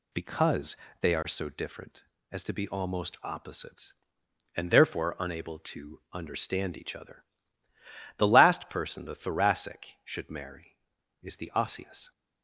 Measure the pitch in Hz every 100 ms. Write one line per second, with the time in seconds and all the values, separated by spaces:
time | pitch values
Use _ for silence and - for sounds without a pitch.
0 | _ - - - 160 92 71 - - -
1 | 87 82 80 - 76 - 78 - - -
2 | _ _ _ 95 - 101 101 98 92 90
3 | 87 - - - - - - - - _
4 | _ _ _ _ _ - 87 117 156 85
5 | 82 - 90 82 82 80 - 78 73 78
6 | _ 90 80 71 - 95 95 - - 82
7 | - - _ _ _ _ _ _ - -
8 | - - 104 120 165 170 - 90 - -
9 | 82 76 92 82 104 104 - - - -
10 | - - 73 76 69 - - _ _ _
11 | _ _ 92 - 85 - 113 - - -
12 | - _ _ _